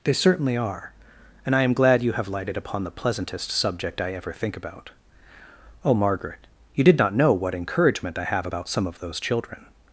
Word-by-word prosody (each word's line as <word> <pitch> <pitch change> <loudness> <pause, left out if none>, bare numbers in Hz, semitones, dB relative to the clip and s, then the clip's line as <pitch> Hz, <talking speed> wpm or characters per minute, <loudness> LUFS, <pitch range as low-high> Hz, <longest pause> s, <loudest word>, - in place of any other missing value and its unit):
"They 140 - +2
certainly 140 -6 +3
are; 105 -7 -5 0.5
and 130 - +2
I 135 - +5
am 125 -1 +3
glad 130 -1 +5
you 120 -2 0
have 115 -4 -4
lighted 95 0 -6
upon - - -6
the - - -8
pleasantest - - -4
subject - - -1
I 90 +1 -4
ever 90 - -8
think - - -6
about. - - -13 1.0
Oh, - - +5
Margaret, 100 -2 -2 0.3
you 135 - +2
did 180 0 +9
not 125 - +2
know 150 +3 +6
what 90 -1 -3
encouragement 90 -1 0
I - - -4
have 90 - -2
about 85 -1 -7
some 100 - -1
of 85 0 -11
those 85 -3 -7
children! 120 -1 -4
110 Hz, 200 wpm, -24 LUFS, 90-130 Hz, 1.0 s, did